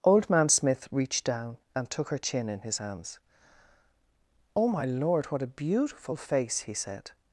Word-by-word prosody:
Old 200 Hz, +3 st, +7 dB
Man 160 Hz, -4 st, +6 dB
Smith 135 Hz, -3 st, +5 dB
reached 135 Hz, 0 st, 0 dB
down 115 Hz, -2 st, -3 dB, 0.2 s
and 130 Hz, -2 st, -3 dB
took 155 Hz, -, -4 dB
her 145 Hz, -, -2 dB
chin 125 Hz, -4 st, -2 dB
in 100 Hz, -2 st, -6 dB
his 110 Hz, 0 st, -2 dB
hands. 100 Hz, -5 st, -9 dB, 1.4 s
"Oh 225 Hz, +3 st, +4 dB
my 145 Hz, -, -1 dB
Lord 145 Hz, +4 st, +1 dB
what 140 Hz, -2 st, -3 dB
a -, -, -2 dB
beautiful 165 Hz, -, -2 dB
face!" 130 Hz, -6 st, -1 dB
he 105 Hz, -, -10 dB
said. 100 Hz, -2 st, -6 dB
135 Hz, 170 wpm, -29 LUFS, 115-155 Hz, 1.4 s, Old